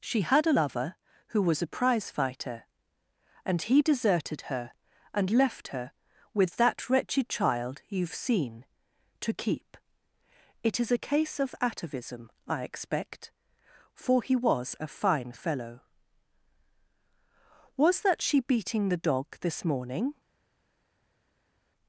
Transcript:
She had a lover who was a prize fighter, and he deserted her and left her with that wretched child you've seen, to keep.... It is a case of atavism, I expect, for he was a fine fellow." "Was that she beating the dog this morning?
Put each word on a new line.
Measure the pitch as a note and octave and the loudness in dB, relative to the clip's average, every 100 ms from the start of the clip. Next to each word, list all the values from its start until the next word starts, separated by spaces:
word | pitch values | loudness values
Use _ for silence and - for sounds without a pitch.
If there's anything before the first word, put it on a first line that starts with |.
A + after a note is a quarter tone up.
She | - A3+ | -2 -2
had | E3 C#4 D#4+ | 4 4 4
a | |
lover | B3+ C#3+ A#2+ C#3+ - _ _ _ | 2 2 0 -4 -6 _ _ _
who | G#3+ | 0
was | F3+ D#3 | 2 0
a | F3 | -2
prize | - B3+ A#3 - | 0 0 0 -2
fighter, | - C3 C3+ C3+ A#2 _ _ _ _ _ _ _ _ | -2 -2 -4 -8 -8 _ _ _ _ _ _ _ _
and | - F3 | -2 -2
he | - C4+ | 4 4
deserted | D4 C#4 A3 E3+ - D3+ | 4 2 4 2 0 -8
her | - C3 A#2+ _ _ _ _ | -4 -6 -6 _ _ _ _
and | G#3 F#3+ | -2 2
left | A#3 C4 - - | 4 2 0 -8
her | C3 B2 _ _ _ _ | -8 -8 _ _ _ _
with | G#3 F#3 - | 0 0 4
that | A#3+ - - | 2 2 0
wretched | C4 - - B3 | 0 2 -2 -2
child | - F3+ A#2+ B2 C#3 _ | 0 2 2 -2 -8 _
you've | F#3+ F3 | -4 -4
seen, | - - A3 B2+ A2+ - _ _ _ _ _ | -4 0 0 0 -6 -20 _ _ _ _ _
to | - | -6
keep.... | - A3+ D3 _ - _ _ _ _ _ _ _ _ | -2 -2 -2 _ -20 _ _ _ _ _ _ _ _
It | A3+ - | -2 -2
is | A#3 | -2
a | A#3+ | -2
case | - D4 D#4 - | 0 0 0 -2
of | C4+ - | -6 -2
atavism, | B3 - D#3 B2+ - A#2 A#2 _ - | -4 -4 -6 -6 -8 -12 -12 _ -6
I | D3 | -6
expect, | B2+ - - D3+ - - - _ _ _ _ - _ | -6 -10 -4 -4 -4 -14 -20 _ _ _ _ -20 _
for | - - B3+ | -8 0 0
he | - | 2
was | B3+ A#3+ C3 B2+ - | 2 4 2 -2 -8
a | D#3 | -10
fine | - G3+ D3+ A#2+ | -2 2 2 -2
fellow." | - E3+ C#3 A#2 A#2+ _ _ _ _ _ _ _ _ _ _ _ _ _ _ _ _ _ _ _ - | -6 -4 -4 -6 -12 _ _ _ _ _ _ _ _ _ _ _ _ _ _ _ _ _ _ _ 2
"Was | D#4 F4+ | 2 4
that | G4+ - | 0 0
she | - C#4 | 2 0
beating | - A#3+ - G#3+ G3+ | 2 0 0 -2 0
the | F3 | 0
dog | E3+ C3 C3+ - | 0 0 -2 -4
this | F3 - | -4 -2
morning? | E3+ C3+ B2+ C3+ C4 - _ _ _ _ _ _ _ _ _ _ _ _ _ _ _ _ | -2 -2 -2 -4 -4 -6 _ _ _ _ _ _ _ _ _ _ _ _ _ _ _ _